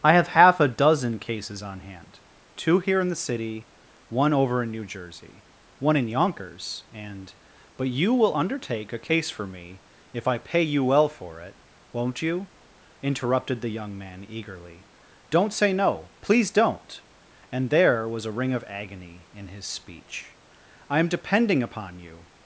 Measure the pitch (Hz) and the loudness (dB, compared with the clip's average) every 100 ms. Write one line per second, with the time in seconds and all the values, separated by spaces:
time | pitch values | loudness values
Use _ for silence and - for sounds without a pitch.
0 | 151 175 160 160 180 - 143 117 143 156 | 8 6 4 8 8 8 2 6 4 4
1 | 123 110 - 113 - 101 101 95 90 90 | 0 -4 -4 -6 -6 -10 -10 -12 -14 -16
2 | 85 - - - _ - - 180 190 190 | -18 -20 -20 -20 _ -4 2 2 4 0
3 | 180 165 - 120 113 110 - - - - | 0 -4 -4 -4 -4 -8 -12 -20 -20 -20
4 | _ 117 147 143 135 123 117 110 101 98 | _ 2 4 4 2 0 -2 -6 -10 -12
5 | 87 - - - _ _ _ _ 143 151 | -12 -16 -20 -20 _ _ _ _ 0 2
6 | 117 120 185 - 92 87 - - - 110 | 0 0 0 -2 -14 -14 -14 -14 -14 -14
7 | 104 98 92 - - - - - 131 123 | -12 -12 -14 -20 -20 -20 -20 -6 -4 0
8 | 190 254 214 147 180 269 - 110 107 117 | 0 4 2 2 -2 -4 -4 -6 -4 -10
9 | - 165 156 - 98 92 87 95 _ _ | -2 -2 -2 -8 -8 -10 -14 -18 _ _
10 | _ 120 139 117 - 170 160 147 127 139 | _ -4 -2 -2 0 0 2 2 4 4
11 | 151 - 90 82 90 - - _ _ 120 | 2 -2 -14 -12 -16 -18 -20 _ _ -4
12 | 123 123 160 175 196 _ - - - _ | -4 -4 -4 -4 -8 _ -20 -20 -20 _
13 | 143 139 120 127 - 123 117 110 104 98 | -4 -2 0 0 0 -6 -4 -6 -8 -10
14 | 95 92 101 113 107 92 87 85 - _ | -12 -14 -12 -12 -12 -16 -16 -20 -20 _
15 | - - _ 160 208 - 202 190 196 101 | -20 -20 _ 2 2 2 2 4 2 0
16 | 82 - - 233 196 - 214 92 - - | -8 -14 2 4 4 4 2 0 -12 -20
17 | - - _ - - 127 127 156 180 117 | -20 -20 _ -20 -8 -4 2 6 6 4
18 | 113 113 110 107 131 127 - 101 101 95 | 0 -4 -4 -2 -2 -2 -4 -10 -10 -12
19 | 87 87 85 101 98 101 98 - - 82 | -16 -20 -20 -16 -14 -12 -10 -12 -12 -18
20 | - - - - _ - - - - 147 | -14 -14 -14 -20 _ -20 -20 -20 -2 0
21 | 170 170 - 208 233 156 117 120 95 90 | 2 -2 0 2 4 2 0 -8 -12 -14
22 | 85 82 87 _ | -16 -18 -20 _